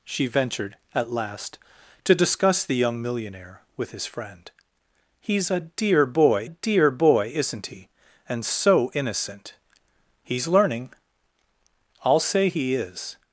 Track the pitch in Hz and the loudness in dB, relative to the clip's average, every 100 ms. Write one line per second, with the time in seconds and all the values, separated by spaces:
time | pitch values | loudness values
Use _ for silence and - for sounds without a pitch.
0 | - - 131 139 131 - 101 - _ 143 | -10 -4 0 0 0 -4 -8 -10 _ -6
1 | 117 117 104 - - - _ _ - _ | -4 -4 -6 -10 -14 -16 _ _ -20 _
2 | - 170 175 - 190 185 - 127 120 117 | 2 2 2 2 2 0 -2 0 0 -2
3 | 120 123 104 95 90 98 _ - 120 101 | -6 -6 -8 -12 -18 -20 _ -10 -10 -8
4 | - - 104 90 - _ _ _ _ _ | -10 -10 -12 -16 -20 _ _ _ _ _
5 | _ _ - 202 180 185 160 - 214 160 | _ _ -4 -2 0 -4 -4 -4 2 4
6 | 135 127 151 101 117 165 226 208 151 127 | 2 4 4 4 -2 -8 0 4 4 4
7 | 160 120 107 151 139 110 - 92 - _ | 4 4 2 -4 -4 -6 -12 -18 -20 _
8 | _ _ - 120 110 - 202 180 123 147 | _ _ -8 -6 -4 0 4 4 2 -2
9 | 131 101 - 101 - - _ _ _ _ | -4 -4 -8 -10 -18 -20 _ _ _ _
10 | _ _ _ 123 147 185 202 117 127 - | _ _ _ -6 2 2 2 -2 -10 -20
11 | _ _ _ _ _ _ _ _ _ _ | _ _ _ _ _ _ _ _ _ _
12 | 127 151 - 196 196 165 131 131 92 90 | 2 2 2 0 0 -2 -2 -2 -4 -10
13 | - - _ | -14 -16 _